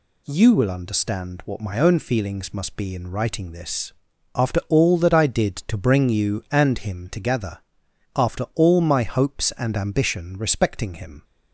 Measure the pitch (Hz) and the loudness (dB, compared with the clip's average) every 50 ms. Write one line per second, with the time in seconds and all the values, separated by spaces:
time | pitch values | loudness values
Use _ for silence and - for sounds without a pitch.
0 | _ _ _ _ _ - 139 160 214 247 226 151 117 95 92 90 87 - - - | _ _ _ _ _ -8 2 6 6 6 6 4 2 0 -2 -6 -8 -4 -2 -2
1 | - - 104 92 90 90 92 90 - - 101 - 107 95 95 110 143 175 180 151 | 0 0 -4 -4 -6 -8 -10 -12 -10 -10 -10 -8 -8 -6 -2 2 4 4 4 2
2 | - - 123 113 101 98 98 98 92 - - 101 95 - - - 101 95 92 90 | 0 -2 -2 -2 -2 -2 -4 -6 -6 -6 -4 -4 -4 -4 -4 -4 -6 -6 -6 -8
3 | 90 90 92 101 113 113 - - 95 85 82 85 82 - - - - - _ _ | -8 -8 -4 -4 -4 -2 -4 -6 -8 -10 -12 -12 -8 -6 -6 -6 -6 -8 _ _
4 | _ _ _ _ _ _ _ - 127 - - 165 - _ 160 156 165 170 180 170 | _ _ _ _ _ _ _ -2 0 2 0 -2 0 _ 4 4 6 6 4 4
5 | 170 175 170 160 156 139 113 - 110 101 92 - - - - 98 90 123 131 139 | 4 4 4 4 4 2 0 0 0 0 -2 -6 -6 -6 -6 0 2 2 4 4
6 | 139 123 113 107 104 101 101 110 _ _ 147 147 147 139 123 - - 104 92 90 | 4 2 2 0 0 0 -2 -4 _ _ 2 2 2 2 0 -2 -4 -8 -8 -8
7 | 87 92 - 110 95 120 131 123 101 85 80 - _ _ _ _ _ _ _ _ | -12 -12 -12 -6 -2 -2 -2 -2 -4 -8 -10 -14 _ _ _ _ _ _ _ _
8 | _ _ _ - 123 113 - - 123 _ _ - 160 170 180 180 170 156 143 131 | _ _ _ 0 0 0 0 -6 -8 _ _ 4 4 6 6 4 4 4 2 2
9 | 113 - - 131 135 143 _ - - - - - 127 113 107 107 98 101 95 139 | 0 0 0 0 0 0 _ -2 -2 -2 0 -2 -4 -2 -2 -2 -2 0 0 0
10 | 131 - - 87 85 87 92 92 113 - - - 190 - - - 117 95 87 78 | -2 -2 -4 -6 -10 -12 -8 -6 -2 -2 2 2 0 -2 0 -6 -8 -8 -8 -12
11 | - 78 73 73 _ _ _ _ _ _ | -14 -16 -16 -20 _ _ _ _ _ _